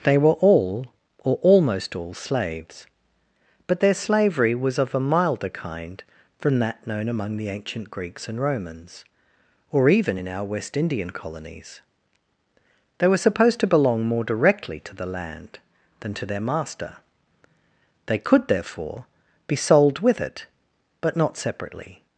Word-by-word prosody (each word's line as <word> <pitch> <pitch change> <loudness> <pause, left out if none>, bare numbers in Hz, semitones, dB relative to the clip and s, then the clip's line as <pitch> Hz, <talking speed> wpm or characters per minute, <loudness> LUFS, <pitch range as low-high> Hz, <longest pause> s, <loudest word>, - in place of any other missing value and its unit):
They 140 -1 +5
were 155 +2 +6
all, 125 - +3 0.3
or 130 -1 0
almost 170 - +4
all, 85 -1 -8
slaves, 80 -2 -6 0.8
but 180 0 0
their 200 0 +5
slavery 200 - +2
was 130 +2 -2
of 135 0 -1
a - - +1
milder 150 - +1
kind 85 +1 -11 0.4
from 140 -4 +1
that 115 -1 -4
known 105 0 -4
among 110 -2 -4
the 105 -1 -6
ancient 105 +2 -9
Greeks 90 -1 -10
and 115 +2 -7
Romans, 90 - -6 0.7
or 135 -1 +4
even 195 - +3
in 95 0 -8
our 95 +2 -6
West 105 +5 -7
Indian 140 - -2
colonies. 80 -1 -13 1.2
They 180 - +4
were 190 - +5
supposed 225 +4 +3
to 220 - +3
belong 130 - +3
more 115 0 -1
directly 170 - +1
to 100 - -15
the 90 -2 -8
land 90 -4 -10 0.4
than 100 -2 -8
to - - -7
their 100 0 -5
master. 150 +8 -5 1.1
They - - 0
could, 275 -2 +3
therefore, - - -4 0.4
be - - -1
sold 145 -4 +5
with 240 +4 +2
it, - - -8 0.5
but - - -2
not - - 0
separately. - - -9
120 Hz, 150 wpm, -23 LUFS, 95-160 Hz, 1.2 s, were